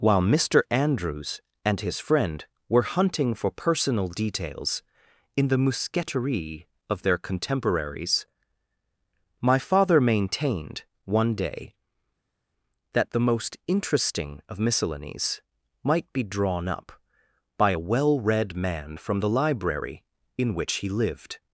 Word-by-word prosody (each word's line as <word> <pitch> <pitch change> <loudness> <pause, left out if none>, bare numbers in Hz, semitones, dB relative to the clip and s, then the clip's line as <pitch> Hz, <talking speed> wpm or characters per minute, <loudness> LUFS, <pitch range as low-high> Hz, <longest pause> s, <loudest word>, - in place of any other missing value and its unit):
While 105 -3 +5
Mister 115 - +5
Andrews 110 - 0 0.2
and 105 -2 +1
his - - -3
friend 95 - +1 0.2
were 120 +2 +3
hunting 165 -10 +1
for - - -2
personal 135 - +1
details 90 -5 -3 0.6
in 140 0 +3
the 130 -1 +3
mousqueterie 130 - -1 0.2
of - - -3
their 95 -2 +3
contemporaries, 90 - -1 1.2
my 130 +2 +5
father 185 +1 +5
maintained 105 - 0 0.2
one 110 +3 +2
day, 95 -2 -6 1.2
that - - +2
the 120 - 0
most 120 -2 0
interesting 125 - 0
of - - -10
miscellanies 85 -10 -1 0.4
might 155 +5 +1
be 130 - -1
drawn 95 -4 -2
up 95 - -6 0.7
by 105 -2 +5
a 85 -3 -2
well 140 +7 +3
read 110 -4 0
man 80 -4 -4
from 100 +4 -3
the 105 +1 0
library 125 - -1 0.3
in 120 -4 0
which - - -1
he - - -1
lived. 110 +3 -3
110 Hz, 120 wpm, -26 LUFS, 90-135 Hz, 1.2 s, While